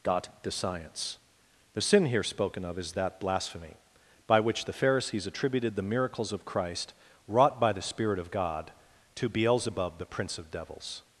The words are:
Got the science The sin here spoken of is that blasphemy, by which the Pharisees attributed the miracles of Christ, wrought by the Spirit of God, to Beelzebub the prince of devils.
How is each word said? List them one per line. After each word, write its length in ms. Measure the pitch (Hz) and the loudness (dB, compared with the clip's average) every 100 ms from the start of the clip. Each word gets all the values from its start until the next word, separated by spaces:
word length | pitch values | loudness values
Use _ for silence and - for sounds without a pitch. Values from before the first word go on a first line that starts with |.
Got 400 | - 90 - - | 2 0 -2 -10
the 80 | - | -8
science 680 | - 98 87 78 - - - _ _ _ _ _ | -4 -4 -4 -10 -10 -10 -10 _ _ _ _ _
The 80 | 107 | -4
sin 260 | - 208 160 | 4 6 6
here 160 | 120 | 2
spoken 420 | - - 98 - | 0 -2 -2 -2
of 120 | 90 87 | -6 -6
is 160 | 82 | -6
that 260 | 98 92 - | -2 -2 -2
blasphemy, 560 | 95 95 - 85 82 - _ _ _ _ - | 0 0 -2 -10 -16 -18 _ _ _ _ 4
by 120 | 110 | 6
which 260 | 110 107 | 6 -2
the 80 | - | -6
Pharisees 540 | - 135 131 - 110 95 | 2 2 4 0 -4 -4
attributed 480 | - 139 127 117 | -2 0 2 0
the 60 | 101 | -2
miracles 500 | 98 120 127 - 104 | -2 0 0 -2 -4
of 120 | 101 | -4
Christ, 480 | - 107 87 85 - - - - - | -2 -2 -2 -6 -10 -14 -20 -20 0
wrought 320 | 110 143 120 | 6 6 6
by 120 | 113 | 2
the 80 | 98 | 2
Spirit 380 | - - 110 95 | -4 -2 0 0
of 120 | 85 | -2
God, 400 | 104 87 78 80 - - _ _ | -2 -2 -4 -8 -18 -20 _ _
to 140 | - 120 | -4 -2
Beelzebub 720 | 110 113 123 110 95 90 82 | 2 4 4 0 -2 -4 -4
the 60 | |
prince 320 | 90 - 92 - | -8 -6 -6 -6
of 140 | 80 | -8
devils. 520 | 85 80 - - - _ _ | -10 -8 -12 -12 -14 _ _